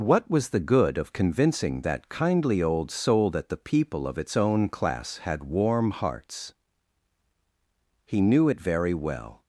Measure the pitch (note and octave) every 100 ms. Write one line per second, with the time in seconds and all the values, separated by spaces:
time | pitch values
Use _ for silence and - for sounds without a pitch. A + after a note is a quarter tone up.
0 | G#2+ F#3+ - D#3+ B2+ G#2+ D#2 B2+ E2 C2
1 | D#2 - F#2 D#2+ D#3 - E2 C2 D#2+ C2+
2 | _ - E3 F3+ C#3+ G2 E2 D#2+ D#2+ -
3 | - A2 G#2 D#2+ - - - D3 D#3 D#2+
4 | C2+ C2+ D#2 A#2 G#2 G#2+ G#2 - E2+ B1
5 | - - F2+ D2+ C#2 F2 G#2+ A#2 A2+ F#2+
6 | F2+ A1+ _ - - _ _ _ _ _
7 | _ _ _ _ _ _ _ _ _ _
8 | _ G#2+ G2 C3+ D#3 A#2 F#2 E2+ F2 E2+
9 | D2+ B1 A1 A1+